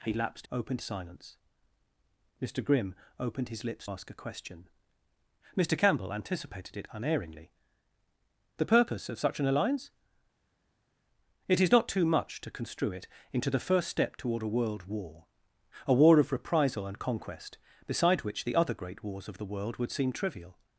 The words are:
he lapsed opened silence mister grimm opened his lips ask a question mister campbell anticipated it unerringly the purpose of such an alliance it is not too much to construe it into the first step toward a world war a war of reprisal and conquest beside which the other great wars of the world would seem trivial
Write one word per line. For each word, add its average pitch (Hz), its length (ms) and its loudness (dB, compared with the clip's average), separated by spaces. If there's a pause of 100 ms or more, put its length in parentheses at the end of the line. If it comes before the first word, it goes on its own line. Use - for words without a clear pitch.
he 110 100 -2
lapsed - 380 -6
opened 123 300 -4
silence 90 560 -10 (1040)
mister 127 200 -4
grimm 104 340 2 (240)
opened 127 300 -4
his 113 160 -10
lips - 240 -8
ask 95 200 -10
a - 120 -16
question 92 480 -12 (840)
mister 165 220 2
campbell 110 360 2
anticipated - 640 -8
it 101 140 -8
unerringly 101 600 -4 (1040)
the 156 80 0
purpose 226 460 2
of 113 80 -8
such - 220 0
an 139 60 2
alliance 180 440 2 (1600)
it 185 120 4
is 180 120 6
not 233 180 6
too 180 160 2
much 160 360 2
to - 100 -10
construe 113 400 -4
it 92 160 -10 (260)
into 127 160 0
the 127 100 2
first 185 300 2
step - 260 0
toward 117 280 -2
a 107 100 -2
world 107 300 0
war 90 420 -8 (600)
a 135 80 4
war 156 260 10
of 139 120 2
reprisal 139 540 0
and 98 140 -8
conquest - 580 -6 (300)
beside 175 340 2
which - 220 -6
the - 120 -2
other 160 180 4
great 92 300 -8
wars 98 240 -6
of 101 100 -10
the 104 80 -6
world 101 320 -6
would 120 140 -2
seem 131 220 0
trivial 92 460 -6 (180)